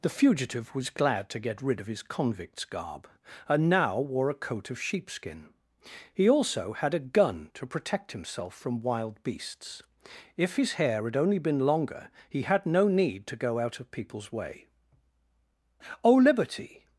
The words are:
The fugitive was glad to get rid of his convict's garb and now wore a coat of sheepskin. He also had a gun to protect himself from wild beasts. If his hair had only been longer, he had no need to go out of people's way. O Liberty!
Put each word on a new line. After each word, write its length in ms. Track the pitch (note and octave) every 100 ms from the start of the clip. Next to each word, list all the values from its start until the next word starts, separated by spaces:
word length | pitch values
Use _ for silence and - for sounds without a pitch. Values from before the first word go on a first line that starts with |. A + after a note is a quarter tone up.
The 80 | E3
fugitive 640 | - C#4 D#3+ B2+ A#2+ A2+
was 160 | C3+ B2+
glad 400 | - C#3+ G#2 G2
to 100 | A2+
get 220 | A2+ G#2+
rid 180 | C3+ G#2+
of 60 | G2+
his 140 | A2
convict's 640 | - - B2+ F#2+ E2+ -
garb 420 | - F2+ E2 D2 - _ - - -
and 220 | D3+ D#3+
now 300 | F#3 C3+ G2
wore 300 | C#3 C3 C3+
a 60 |
coat 360 | C#3+ - A2 -
of 100 | B2
sheepskin. 720 | - F#3+ - - - D#2 D#2 _ _ _ - - -
He 160 | - G3+
also 440 | D4 A#3+ - F#2
had 200 | - D3
a 60 | E3
gun 520 | C3 G#3 E3+ E2+ D2+
to 140 | - B2+
protect 440 | D#3 - G3 -
himself 440 | G#2+ - - F2+
from 260 | - C3 A#2+
wild 400 | A#2+ A#2 A2+ G#2
beasts. 600 | - - - - - - - _ - - - -
If 180 | F3+
his 180 | - B3
hair 300 | - D3 A2
had 120 | A2+
only 220 | B2+ F3 G3
been 220 | D#3 C#3+
longer, 500 | C3+ D#3 D3 - - - -
he 140 | C#3
had 220 | - G3
no 220 | F3 F3 G3+
need 400 | F#3+ F3 G2 -
to 80 |
go 240 | A2+ B2 A#2
out 200 | A#2 -
of 120 | B2+
people's 420 | - G#2 A2 G2+
way. 360 | A2+ D#2+ - _ _ _ _ _ _ _ _ _ _ _ _ - -
O 120 | A#3
Liberty! 720 | C4 B3+ B3 - - - - _